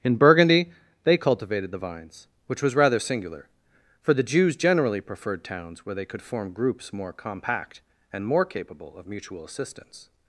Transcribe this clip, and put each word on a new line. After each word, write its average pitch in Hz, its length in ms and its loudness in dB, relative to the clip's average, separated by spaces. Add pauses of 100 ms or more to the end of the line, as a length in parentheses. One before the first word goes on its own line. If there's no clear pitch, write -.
In 123 120 2
Burgundy 165 560 6 (320)
they 170 140 4
cultivated 104 540 -2
the 95 60 -10
vines, 85 520 -12 (200)
which - 140 -6
was 131 140 0
rather 135 240 6
singular, 87 480 -6 (540)
for 156 120 2
the 131 100 2
Jews 160 320 2
generally 143 460 2
preferred 98 420 -8
towns 85 420 -12
where 101 100 -8
they 95 100 -6
could - 160 -12
form 104 300 -8
groups 113 420 -4
more 95 200 -8
compact, 101 680 -8 (300)
and 101 140 -6
more 165 200 2
capable 80 520 -12
of 87 80 -18
mutual 95 380 -12
assistance. - 680 -12 (180)